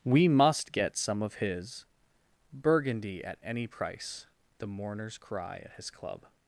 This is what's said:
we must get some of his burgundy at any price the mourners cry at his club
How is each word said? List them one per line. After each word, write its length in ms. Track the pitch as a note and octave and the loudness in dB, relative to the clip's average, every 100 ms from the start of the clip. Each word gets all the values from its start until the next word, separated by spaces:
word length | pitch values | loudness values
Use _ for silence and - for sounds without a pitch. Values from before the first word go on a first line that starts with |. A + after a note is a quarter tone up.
we 240 | B2+ C3+ F3+ | 6 6 8
must 440 | C#3 C#3+ - - | 8 6 4 -4
get 260 | - G2 - | -2 -2 -2
some 240 | - G#2 | -4 -2
of 140 | G#2+ | -4
his 500 | - G#2 F2+ G#2 - _ _ _ _ _ _ _ | -2 -4 -4 -8 -16 _ _ _ _ _ _ _
burgundy 720 | C3+ D3+ D#3+ C3+ A2+ G#2 F#2 | -4 2 2 2 -4 -6 -8
at 140 | - - | -10 -10
any 240 | - A#2+ A#2 | -6 -6 -6
price 580 | - E2+ - - - - _ _ _ | -6 -6 -6 -12 -14 -18 _ _ _
the 80 | G2+ | -10
mourners 500 | G2+ G#2 G#2 F2+ - | -8 -8 -8 -10 -14
cry 440 | - G2+ F2 - | -8 -8 -8 -12
at 80 | - - | -14 -16
his 140 | - | -16
club 300 | - F2+ - - _ | -12 -12 -12 -16 _